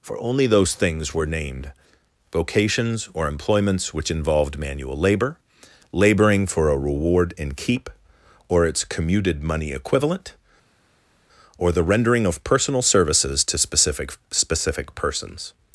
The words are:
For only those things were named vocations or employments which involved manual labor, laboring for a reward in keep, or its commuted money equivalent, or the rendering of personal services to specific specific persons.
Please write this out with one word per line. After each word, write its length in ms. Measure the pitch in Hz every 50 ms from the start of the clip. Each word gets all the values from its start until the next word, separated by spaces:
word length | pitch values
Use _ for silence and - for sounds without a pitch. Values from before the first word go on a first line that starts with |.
For 180 | _ - 104 95
only 280 | 117 120 127 139 135
those 260 | 120 110 101 95 - -
things 400 | - 104 87 80 80 78 - -
were 140 | 80 78
named 440 | 76 80 80 76 71 64 65 67 69 - _ _ _ _ _ _ _ _ _ _ _ -
vocations 720 | 85 87 - - 107 104 107 - - 117 117 113 110 - - -
or 140 | 82 80
employments 680 | 73 73 71 - - 107 104 101 101 95 92 - - -
which 160 | 78 78 -
involved 480 | 82 80 76 80 78 76 73 71 71
manual 400 | 73 76 71 69 71 65 64 67
labor, 400 | 73 85 98 104 98 120 135 165 _ _ _ _ _ - - _ _ _ _
laboring 560 | - 90 101 107 107 98 107 107 101 98 98
for 220 | 92 - 82 78 76
a 80 | 71
reward 560 | 69 69 73 71 71 78 85 90 90 90 87 -
in 160 | - 76 71 69
keep, 360 | - - - 120 127 _ - - _ _ _ _ _ _ _ _ _ _ _
or 160 | 90 87 85
its 200 | 82 76 - -
commuted 580 | - - - 82 82 95 104 98 92 80 73 76
money 300 | 80 80 78 78 76 67
equivalent, 600 | 65 - - - 135 143 151 180 190 _ - - _ _ _ _ _ _ _ _ _ _ _ _ _ _ _ _ _ _ _ _ _ - _ _
or 160 | - 90 87 80
the 100 | 90 82
rendering 440 | 85 98 120 120 117 120 117 110
of 160 | 90 82 - _
personal 400 | - 135 131 - - 139 127 127
services 600 | - - 101 87 76 73 - - 67 69 67 -
to 120 | - - -
specific 560 | - - - - - 90 - - 67 65 - _ _ _
specific 640 | - - - _ 82 - - 80 71 76 - - _
persons. 600 | - - 73 - - - - - - - - _ _ _ _